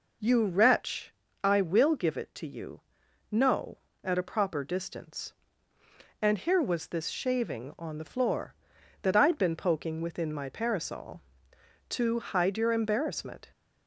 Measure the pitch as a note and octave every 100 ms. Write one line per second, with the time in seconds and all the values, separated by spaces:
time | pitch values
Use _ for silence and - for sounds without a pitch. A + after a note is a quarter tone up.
0 | _ _ G#3+ B3 G#3 F3 A#3+ A3+ - -
1 | - _ _ _ G3+ G3+ F3 G3 D4 D4
2 | E3 C3+ - - D3+ B2+ E2 D2+ _ _
3 | _ _ _ G#3+ C4+ D3+ - - _ _
4 | G3 F3+ F3+ - F#3+ D3+ C#3 F3+ - G2+
5 | G2+ - - _ _ _ _ _ _ -
6 | - _ G#3 G#3 - F#4 A3 E3+ - E3+
7 | - - B3+ B3+ G3 A#2+ B2+ - E3 D#3
8 | D#3 B3 A#3+ C3+ - _ _ _ - _
9 | F#3+ G3+ D4 - F3+ D#3+ F#3 D#3+ D#3+ D#3+
10 | E3 E3+ D#3+ D3+ C#3 - A#3 G3 - A#1+
11 | - F3 _ _ _ _ - _ _ -
12 | A#3 A#3 - F#3 F3+ G3+ A3+ A#3 G#3+ G#3+
13 | D4 - C3 - - _ _ _